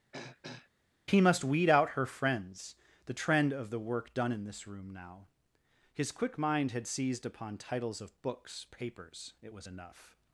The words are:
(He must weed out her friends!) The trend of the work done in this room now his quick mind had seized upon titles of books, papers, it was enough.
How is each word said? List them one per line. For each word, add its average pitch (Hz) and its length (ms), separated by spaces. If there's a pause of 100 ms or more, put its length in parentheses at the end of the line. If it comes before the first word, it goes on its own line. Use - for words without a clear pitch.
(1080)
(He 196 120
must 180 220
weed 156 280
out 151 260
her 131 80
friends!) 107 720 (320)
The 127 80
trend 147 360
of 131 200
the 117 80
work 117 340
done 123 180
in 107 120
this 101 240
room 98 260
now 92 320 (680)
his 143 200
quick - 260
mind 151 320
had 117 160
seized 131 400
upon 107 320
titles 117 420
of - 220
books, - 480
papers, - 600 (100)
it 110 120
was 98 160
enough. 90 500 (160)